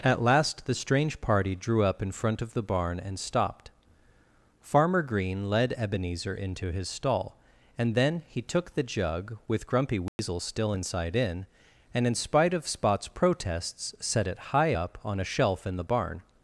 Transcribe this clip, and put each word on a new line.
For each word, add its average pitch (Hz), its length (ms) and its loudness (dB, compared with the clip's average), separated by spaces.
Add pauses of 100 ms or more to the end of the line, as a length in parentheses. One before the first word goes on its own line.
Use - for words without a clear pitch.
At 127 200 2
last 135 420 2
the 131 80 0
strange 139 480 0
party 98 320 2
drew 110 300 2
up 95 180 2
in 98 100 -2
front 110 300 -2
of 117 120 -8
the 120 100 -2
barn 90 360 0
and 95 200 -6
stopped. - 500 -2 (920)
Farmer 170 400 4
Green 98 440 0
led 117 300 2
Ebenezer 95 560 -2
into 92 380 -4
his 92 160 -4
stall. - 500 -2 (400)
And 117 180 0
then 151 320 2
he - 140 -4
took - 340 -2
the 151 80 0
jug, 101 540 -2 (100)
with 110 200 -2
Grumpy 127 320 0
Weasel 90 420 -4
still 107 320 -2
inside 87 440 -2
in, 92 300 -2 (480)
and 123 140 2
in 120 80 2
spite 170 380 2
of 170 140 -4
Spot's - 400 0
protests - 920 -2
set - 280 0
it - 240 -8
high 151 220 4
up 90 320 -2
on 101 160 -2
a 92 60 0
shelf 101 420 0
in 92 100 -4
the 87 80 -4
barn. 87 400 -2 (200)